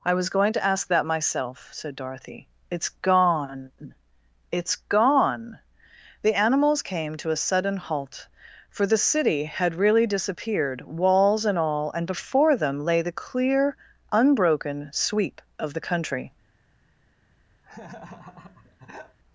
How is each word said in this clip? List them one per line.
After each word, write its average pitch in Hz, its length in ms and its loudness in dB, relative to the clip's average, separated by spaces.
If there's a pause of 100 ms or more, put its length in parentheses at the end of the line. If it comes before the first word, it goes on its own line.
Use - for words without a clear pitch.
"I 180 120 2
was 180 180 -2
going 202 200 2
to - 120 -2
ask 190 220 0
that 160 180 2
myself," 151 640 -4
said 143 240 -10
Dorothy. 131 540 -12 (220)
"It's 175 180 -4
gone!" 156 1040 0 (580)
"It's - 260 -4
gone!" 185 840 0 (640)
The 208 140 2
animals 277 480 2
came 156 340 -4
to 160 140 -4
a 151 140 -2
sudden 190 300 0
halt, 147 540 -6 (400)
for - 160 0
the 202 120 2
city 208 460 0
had 170 320 -2
really 214 320 4
disappeared, 185 720 -2
walls 190 640 2
and 196 160 0
all, 151 320 0
and 170 160 -4
before 277 480 2
them 143 240 -2
lay 170 220 2
the 170 180 -6
clear, 269 560 0 (340)
unbroken 165 840 2
sweep - 480 -2 (180)
of 147 140 -4
the 156 100 -6
country. 156 480 -4 (3000)